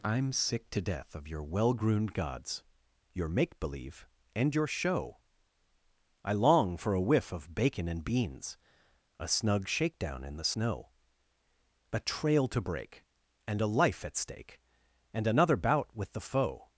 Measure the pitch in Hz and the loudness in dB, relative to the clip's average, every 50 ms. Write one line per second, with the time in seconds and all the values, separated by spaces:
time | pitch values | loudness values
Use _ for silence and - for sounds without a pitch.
0 | - 107 110 127 135 135 127 - - - 120 113 - _ - 104 85 101 87 71 | -2 0 0 0 0 0 0 -2 -2 -2 -2 -4 -6 _ -4 -2 -2 -2 -4 -4
1 | - - - 80 73 76 78 76 76 73 82 101 113 120 127 110 107 110 107 104 | -6 -10 -12 -12 -10 -8 -8 -8 -6 -2 0 2 2 2 2 2 2 2 4 4
2 | 110 104 - - 82 71 65 - - - - - _ - _ _ _ _ _ _ | 2 0 -2 -2 -4 -2 -4 -8 -8 -10 -10 -10 _ -20 _ _ _ _ _ _
3 | _ _ _ 87 85 78 85 107 175 - - _ - 73 69 69 64 67 - - | _ _ _ -4 -2 0 2 0 0 0 -2 _ -6 -6 -6 -8 -10 -12 -14 -16
4 | - _ _ _ _ _ _ 104 127 147 135 151 156 143 - - - 180 185 123 | -20 _ _ _ _ _ _ 0 0 2 2 0 0 0 -2 -2 -2 0 0 0
5 | 69 60 - _ _ _ _ _ _ _ _ _ _ _ _ _ _ _ _ _ | -2 -4 -10 _ _ _ _ _ _ _ _ _ _ _ _ _ _ _ _ _
6 | _ _ _ _ - 98 107 101 110 139 170 160 113 90 87 82 - 110 98 92 | _ _ _ _ -4 -2 0 4 6 6 6 6 4 2 -2 -2 0 2 2 2
7 | 92 107 151 135 - - 95 85 78 85 80 - 113 - - - 85 85 85 85 | 4 4 4 4 4 0 -8 -8 -8 -8 -2 0 0 0 0 0 -2 -2 -2 -4
8 | 78 - - 127 113 78 65 - - - - _ _ _ _ _ _ _ _ _ | -2 0 0 0 0 0 -4 -10 -12 -12 -14 _ _ _ _ _ _ _ _ _
9 | _ _ _ - - - - - - 107 101 101 95 - - - 160 170 _ _ | _ _ _ -10 -4 -2 -2 0 2 2 2 2 0 -2 -2 0 -2 -2 _ _
10 | - 78 69 64 67 69 73 78 90 - - 113 110 117 87 60 - _ _ _ | -8 -8 -6 -8 -8 -8 -8 -4 -2 -2 0 0 0 -2 -2 -4 -8 _ _ _
11 | _ _ _ _ _ _ _ _ _ _ _ _ _ _ _ _ _ _ - 107 | _ _ _ _ _ _ _ _ _ _ _ _ _ _ _ _ _ _ -6 -4
12 | _ - - - - 151 151 151 131 127 - 123 92 92 87 69 55 - - - | _ -4 -6 0 2 4 4 4 4 2 0 -2 -2 0 -4 -4 -6 -10 -16 -20
13 | _ _ _ _ _ _ _ _ _ - 107 104 110 107 107 127 175 135 - - | _ _ _ _ _ _ _ _ _ -4 -2 0 0 2 4 4 2 2 2 -2
14 | - 85 - - - - - - - - - _ _ _ _ _ _ _ _ _ | -10 -8 -6 -6 -8 -8 -10 -14 -14 -20 -20 _ _ _ _ _ _ _ _ _
15 | _ _ - 110 107 110 107 135 175 160 143 92 - 117 143 151 - _ - 110 | _ _ -6 -2 0 2 4 4 4 4 4 2 4 2 2 2 0 _ -6 -8
16 | 98 - - 110 - - - 135 131 90 64 57 - _ _ | -8 -6 -6 -12 -10 -2 0 0 0 0 -2 -8 -16 _ _